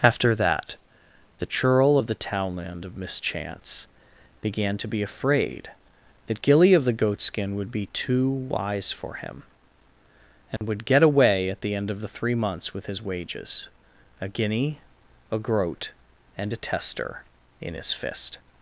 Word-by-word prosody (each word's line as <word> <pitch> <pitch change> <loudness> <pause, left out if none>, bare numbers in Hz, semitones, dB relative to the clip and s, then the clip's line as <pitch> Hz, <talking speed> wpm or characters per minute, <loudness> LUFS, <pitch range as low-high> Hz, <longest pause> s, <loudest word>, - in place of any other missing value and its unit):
After 120 0 +6
that 110 -1 0 0.6
the - - -3
Churl 130 +3 +5
of 130 -4 +3
the 110 - -2
Townland 90 -2 -4
of 95 - -13
Mischance 95 -1 -3 0.5
began 105 -1 -2
to 110 - -3
be 105 -1 -2
afraid 135 +7 -1 0.6
that 110 -1 -4
Gilly 170 +7 +8
of 155 -7 +6
the 120 - +3
Goatskin 100 -2 +1
would 100 -1 -5
be 105 -3 -5
too 130 0 0
wise 100 -2 0
for - - -10
him, - - -11 1.1
and 110 0 -6
would 110 0 -4
get 140 +3 +6
away 115 -11 +6
at 95 - -7
the 105 0 -2
end 100 +1 -4
of 105 0 -5
the 105 - -6
three 120 +4 -2
months 100 -6 -2
with 95 - -9
his 100 +2 -6
wages, 90 -4 0 0.5
a 95 - -4
guinea, 115 +8 -2 0.5
a 110 - 0
groat 105 -5 -2 0.5
and 105 +3 -4
a - - -2
tester, - - -3 0.4
in - - -8
his - - 0
fist. - - -1
105 Hz, 155 wpm, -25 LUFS, 100-125 Hz, 1.1 s, Gilly